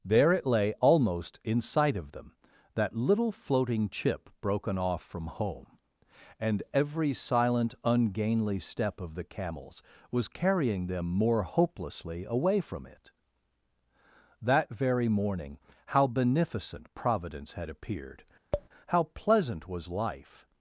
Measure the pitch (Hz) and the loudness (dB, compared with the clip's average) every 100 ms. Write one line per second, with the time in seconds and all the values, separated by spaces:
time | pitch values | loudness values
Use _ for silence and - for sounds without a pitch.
0 | 92 110 214 180 135 113 104 - 131 165 | 4 4 6 4 2 2 2 4 4 6
1 | 113 87 82 - - 117 - 156 147 104 | 4 0 -6 -8 -2 -2 0 0 2 0
2 | 73 71 - _ _ _ _ - 107 113 | -8 -14 -16 _ _ _ _ -2 -2 0
3 | 131 202 233 - - 131 123 113 104 - | 0 2 0 -4 0 0 2 0 0 0
4 | 139 - - _ 101 101 - 95 92 87 | -2 -2 -8 _ -2 -2 -2 -2 -2 -2
5 | - 87 82 - 104 73 - _ _ _ | -6 -8 -8 -4 -4 -4 -14 _ _ _
6 | _ - - - 113 104 - 139 147 156 | _ -20 -20 -4 -2 -2 0 0 0 0
7 | 156 127 - 120 123 120 117 - 117 120 | 0 -2 0 2 4 2 0 0 2 4
8 | 113 95 107 113 107 98 - - 104 - | 2 2 0 2 0 -2 -6 -4 -4 -4
9 | 87 80 85 - 90 78 67 - _ - | -8 -8 -10 -8 -6 -8 -12 -20 _ -20
10 | - 123 113 - 180 190 131 98 90 90 | -4 -4 -4 -2 0 2 0 0 -2 -2
11 | 87 92 110 113 92 - 170 - 76 - | 0 2 2 2 2 2 2 0 -10 -8
12 | 82 85 92 120 175 208 - 80 62 - | -8 -8 -4 0 2 0 -2 -10 -10 -20
13 | - _ _ _ _ _ _ _ _ _ | -20 _ _ _ _ _ _ _ _ _
14 | _ _ _ _ 110 139 - 113 131 123 | _ _ _ _ 2 2 2 -2 0 2
15 | 120 104 104 92 71 73 - - - 139 | 2 2 0 -2 -6 -12 -18 -20 -2 2
16 | 139 120 123 139 165 - - - - - | 2 2 2 2 0 -2 -8 -14 -16 -4
17 | 123 107 85 73 71 - 78 76 - 92 | -2 0 -4 -10 -10 -10 -10 -10 -8 -8
18 | 67 67 - _ _ - - - - 175 | -8 -16 -20 _ _ -6 -6 -20 -2 0
19 | 165 - - 220 139 87 - 90 82 90 | 0 -4 2 2 2 -6 -6 -8 -4 -4
20 | 110 69 - - _ _ | -4 -6 -16 -20 _ _